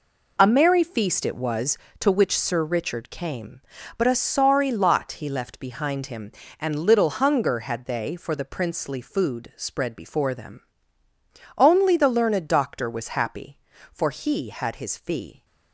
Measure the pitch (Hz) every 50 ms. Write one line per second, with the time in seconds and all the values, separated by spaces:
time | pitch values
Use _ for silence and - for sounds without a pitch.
0 | _ _ _ _ _ _ _ - 190 208 233 269 311 349 359 359 330 - - 233
1 | 208 185 - - - 117 - - 123 123 113 110 123 147 - - - - _ -
2 | - 208 190 190 196 - - - - - 185 165 156 156 175 170 - - - 117
3 | 113 - - - 175 165 139 117 107 98 - 127 _ _ - - - - - -
4 | 233 247 254 247 - - - 277 269 269 277 277 277 269 247 202 190 180 147 -
5 | - - - - 156 143 135 135 123 - - _ - 127 117 127 151 143 139 139
6 | 131 - 123 113 107 104 - - - - - _ 151 156 151 147 165 202 226 220
7 | 180 151 - - 254 285 302 262 196 151 123 113 107 127 123 120 123 - 123 117
8 | 107 120 170 175 - - 156 143 135 _ - - 180 170 170 - - - 139 127
9 | 117 _ _ 190 190 151 120 117 120 - _ - - - _ - 135 120 113 -
10 | 82 - - 156 143 131 131 - 101 - 107 131 _ _ _ _ _ _ _ _
11 | _ _ _ _ _ _ _ - - - - - 262 302 349 381 392 381 349 302
12 | 294 269 240 233 233 226 214 190 165 151 170 147 135 - - - 131 117 117 113
13 | - - - 135 120 113 _ 101 - - 139 _ _ _ _ - - _ _ -
14 | 165 147 - - - 285 294 185 131 104 - - 131 117 - - 127 98 - -
15 | _ - 170 131 95 76 - _ _ _ _ _ _ _